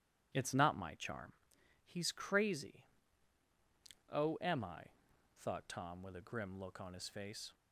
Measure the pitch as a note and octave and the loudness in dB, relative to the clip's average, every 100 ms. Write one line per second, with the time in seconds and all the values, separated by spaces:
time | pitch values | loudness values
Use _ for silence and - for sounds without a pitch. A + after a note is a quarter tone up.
0 | _ _ _ C3+ B2+ C3 C#3+ F#2 E2 D#2+ | _ _ _ 0 4 6 6 6 -4 -6
1 | - C2+ B1+ - _ - - - - F3+ | -6 -6 -8 -16 _ -20 -20 -20 -8 -2
2 | E3+ - - G3 G#3+ D3+ - - - _ | -2 -2 4 6 6 0 -4 -14 -20 _
3 | _ _ _ _ _ _ _ _ - - | _ _ _ _ _ _ _ _ -20 -20
4 | - D3 D3+ D#3 F3+ D#3 F#2+ E2 - - | -4 2 2 2 2 2 0 -4 -12 -20
5 | _ _ _ - - F2 - - F2 F2+ | _ _ _ -6 -2 -2 -4 -6 -6 -6
6 | F#2+ F2+ - A#2+ G2 F#2+ F#2+ - F#2 F#2 | -8 -10 -6 -4 -4 -4 -8 -8 -10 -8
7 | - G#2 G2+ A2 - - _ | -8 -6 -8 -8 -10 -14 _